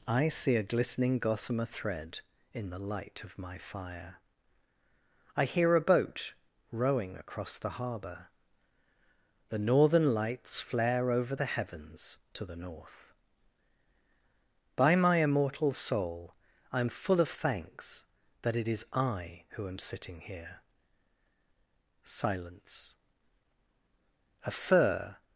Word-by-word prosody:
I 125 +7 +3
see 135 -4 +4
a 110 - +2
glistening 125 +4 +1
gossamer 115 +1 -1
thread 90 -8 -6 0.3
in 100 -6 -7
the 90 - -9
light 100 0 -6
of - - -16
my 90 -1 -10
fire; 90 -2 -11 1.2
I - - +4
hear 170 -1 +4
a 165 - +6
boat 185 +3 +3 0.4
rowing 120 -5 0
across - - -8
the - - -6
harbour; 120 -4 -7 1.2
the 110 - -3
northern 145 +5 +6
lights 110 +3 -3
flare 125 +1 +1
over 125 +2 0
the 140 0 -1
heavens 80 -10 -6 0.2
to - - -6
the 85 -1 -12
north. 85 -3 -14 1.6
By 165 +4 +7
my 180 -1 +6
immortal 145 0 +2
soul, 85 -8 -2 0.4
I 125 - 0
am 120 -1 0
full 190 - +1
of 170 - +5
thanks 125 - -4 0.4
that 115 0 0
it 115 -1 -1
is 110 -2 -1
I 90 -10 -2
who 105 -3 -7
am 95 +1 -9
sitting 85 -3 -4
here!" 85 -2 -12 1.4
Silence. 90 -3 -4 1.5
A - - -3
fir - - +3
115 Hz, 120 wpm, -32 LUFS, 90-130 Hz, 1.6 s, By